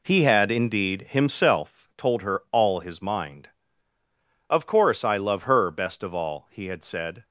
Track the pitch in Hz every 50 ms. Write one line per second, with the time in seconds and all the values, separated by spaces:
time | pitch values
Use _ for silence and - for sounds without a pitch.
0 | _ - 190 190 156 135 110 104 101 101 117 120 120 117 113 104 98 95 95 95
1 | - - - 135 143 139 - - 185 151 104 78 76 - _ - - _ _ -
2 | - 127 120 110 92 101 95 95 _ _ - 117 110 101 92 87 85 90 82 -
3 | 92 98 107 98 82 71 71 71 71 _ _ _ _ _ _ _ _ _ _ _
4 | _ _ _ _ _ _ _ _ _ _ 151 165 151 - - 220 208 156 110 -
5 | - 110 104 101 98 104 101 92 - 127 131 120 98 87 78 - 92 90 - -
6 | - 92 87 87 82 78 76 71 _ _ _ - 98 92 92 82 - - - 87
7 | 82 82 92 117 _ _